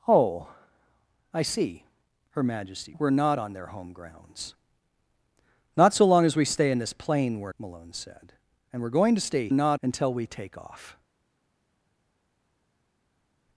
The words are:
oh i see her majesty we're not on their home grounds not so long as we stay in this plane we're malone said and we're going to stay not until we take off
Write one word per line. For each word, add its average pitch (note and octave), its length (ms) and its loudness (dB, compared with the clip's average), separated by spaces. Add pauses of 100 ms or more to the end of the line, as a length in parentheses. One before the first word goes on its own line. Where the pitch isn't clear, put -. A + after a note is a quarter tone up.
oh A2+ 440 4 (800)
i E3 100 -2
see A#2+ 420 -4 (460)
her D3 120 -4
majesty A2 540 -8
we're D3 120 0
not C#3+ 300 2
on G#2 140 -8
their F#2 160 -12
home F2+ 240 -14
grounds E2+ 600 -18 (1200)
not F3+ 180 6
so G#3 100 6
long F3 200 6
as D#3 120 2
we D3+ 80 2
stay C#3 280 0
in B2+ 60 0
this A2+ 140 -6
plane C3 480 -2
we're G2 160 -10
malone E2+ 360 -16
said - 400 -18 (380)
and B2 100 -8
we're A#2 80 -4
going G3 260 4
to G3 60 0
stay B2 300 -4
not C#3+ 320 2
until C3 300 -2
we A#2+ 120 -4
take G2 320 -14
off - 400 -20 (2500)